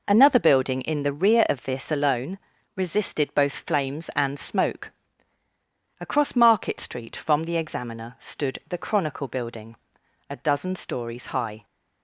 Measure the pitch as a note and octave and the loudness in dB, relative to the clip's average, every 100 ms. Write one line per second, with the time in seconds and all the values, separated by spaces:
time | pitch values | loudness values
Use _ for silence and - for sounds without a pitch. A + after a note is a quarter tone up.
0 | - G#3 C#4 B3+ E3 C3+ C3 C3 - D3+ | 4 6 6 6 6 4 2 -2 -2 -2
1 | C#3+ D3 F#3+ A#3 - C#3 - C3+ - C#3+ | -2 2 4 4 2 0 -2 -6 -2 0
2 | C#3+ B2 C#3 F#3+ _ _ _ - F3+ G#3 | 0 0 -4 -8 _ _ _ -6 -2 0
3 | G3+ - D3 - C#3+ - - D3+ C3+ C#3+ | -2 -2 0 2 0 -2 -2 -2 0 -6
4 | - - C#3 C#3+ - - D3+ - - _ | -4 -2 -2 -2 -2 2 0 -2 -14 _
5 | _ _ _ _ _ _ _ _ _ _ | _ _ _ _ _ _ _ _ _ _
6 | F3 D4 D4 A#3+ A#3 A3 - - - B2+ | -2 0 2 4 6 4 0 -6 -6 -8
7 | A#2 - - D3+ E3 E3+ E3 C3+ A#2+ A#2 | -10 -10 0 0 2 -2 -2 -6 -6 -8
8 | A#2 A#2+ - - C#3 - _ F3+ - G#3 | -10 -10 -10 -4 -4 -4 _ -8 0 0
9 | D#3 - C3+ C3 A#2+ A#2 A2 A2+ _ _ | 0 -4 -6 -4 -6 -8 -14 -18 _ _
10 | _ _ _ C#3 D3+ C#3+ F#3 F#3 - C3 | _ _ _ -4 0 0 0 -4 -4 -4
11 | A#2 A#2+ - C3+ A#2 G#2+ _ _ _ _ | -4 -8 -4 -4 -4 -8 _ _ _ _